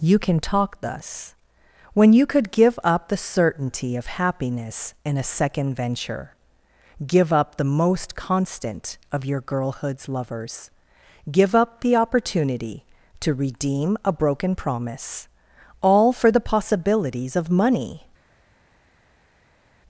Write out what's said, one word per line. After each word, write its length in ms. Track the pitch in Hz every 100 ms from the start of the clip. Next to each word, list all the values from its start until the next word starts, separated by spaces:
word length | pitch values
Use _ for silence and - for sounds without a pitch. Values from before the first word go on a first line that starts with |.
You 140 | 156 208
can 220 | - 165
talk 420 | - 202 196 -
thus 540 | 117 143 - - - _ _ _ _ _ -
when 180 | 208 214
you 140 | 233
could 260 | 277 294 214
give 280 | - 233 240
up 280 | 170 170 -
the 80 | 196
certainty 800 | - - 165 151 135 - 127 123
of 80 |
happiness 880 | - - 180 - 127 123 110 - - _
in 140 | 147 139
a 60 |
second 520 | - - 143 - 139
venture, 640 | 127 120 123 - 117 139 _ _ _ _ _ _ -
give 280 | 139 180 165
up 240 | 156 147 -
the 80 |
most 500 | 139 147 170 185 -
constant 840 | - - 190 185 - 117 98 - - _
of 140 | 143
your 160 | 131 139
girlhood's 680 | 127 135 135 - 143 135 -
lovers, 600 | 127 123 117 113 - - _ _ _ _ _ -
give 240 | 151 190
up 280 | 226 233 -
the 160 | 240 240
opportunity 880 | 226 247 - 175 139 120 117 120 _ - _ -
to 140 | -
redeem 640 | 131 139 117 139 139 160 214
a 80 | 196
broken 420 | 160 151 139 185
promise 720 | 185 151 120 120 113 - - - _ _ _ - -
all 300 | 190 196 233
for 180 | 247 233
the 120 | 220
possibilities 920 | - 214 - 196 180 214 147 123 127 180
of 140 | 165
money! 580 | 180 226 214 110 - - _ _ _ _ _ _ _ _ _ _ _ _ _ _ _ _ _